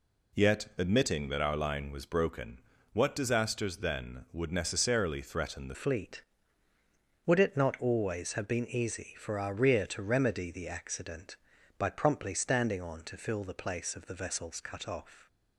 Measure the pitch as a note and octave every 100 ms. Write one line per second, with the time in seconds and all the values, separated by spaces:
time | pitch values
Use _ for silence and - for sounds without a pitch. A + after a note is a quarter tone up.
0 | _ _ _ - G2+ G#2 - - F#2 A#2
1 | C3+ D#2 C#2+ C#2+ D2+ D2+ D2+ C#2+ C#2+ C#2+
2 | - E2+ D#2+ - A1+ B1 _ _ _ G2+
3 | C#3+ C#3+ B2+ A#2 A2 - G#2 F2 F2 C2+
4 | B1 B1 - E2+ E2 F2 D#2+ F2+ - A#2
5 | F2+ C#2+ C#2 E2+ D2 - C2+ C#2 C#3+ B2
6 | - - _ _ _ _ _ _ _ _
7 | _ _ - F3 G3 C#3 C3+ - B2 A#2+
8 | G2 F2 E2+ - G#2 A#2+ A#2+ B2 A#2 -
9 | - - - G2+ G2+ G2+ C3+ A#2+ F2+ -
10 | G2 B2+ B2+ F#2+ F2+ F2+ E2 E2+ - -
11 | F2 E2 - - _ _ _ _ G2 -
12 | D3+ C#3 G#2 F#2 - B2+ A#2 F#2+ F2 D#2+
13 | - - - G#2+ F#2+ F2 G2+ F2 - F#2
14 | - F2+ F#2 - E2+ - - - - E2+
15 | - - - _ _